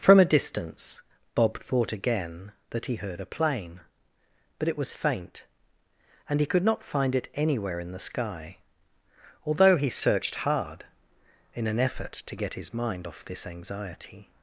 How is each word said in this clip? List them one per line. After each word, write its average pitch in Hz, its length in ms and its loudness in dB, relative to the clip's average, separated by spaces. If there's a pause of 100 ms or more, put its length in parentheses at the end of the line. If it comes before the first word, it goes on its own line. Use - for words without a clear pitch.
From 196 180 10
a 185 60 10
distance - 760 -2 (320)
Bob 113 240 2
thought 123 320 0
again 95 600 -4 (180)
that - 160 -6
he 127 80 -4
heard 92 260 -8
a 92 60 -6
plane, 101 540 -4 (760)
but 156 100 -2
it 160 80 -2
was 143 180 -4
faint 104 520 -6 (800)
and 147 120 0
he 147 80 2
could 180 160 2
not 214 180 0
find 135 320 0
it 127 220 0
anywhere 110 440 0
in 87 120 -6
the 92 80 -8
sky, 92 580 -6 (880)
although 175 320 6
he 135 140 0
searched - 460 0
hard, 101 480 -2 (680)
in 113 140 -2
an 110 120 0
effort - 340 -2
to - 220 -12
get 98 200 -4
his - 180 -10
mind 107 340 -4
off - 200 -12
this - 200 -6
anxiety. 98 840 -10 (120)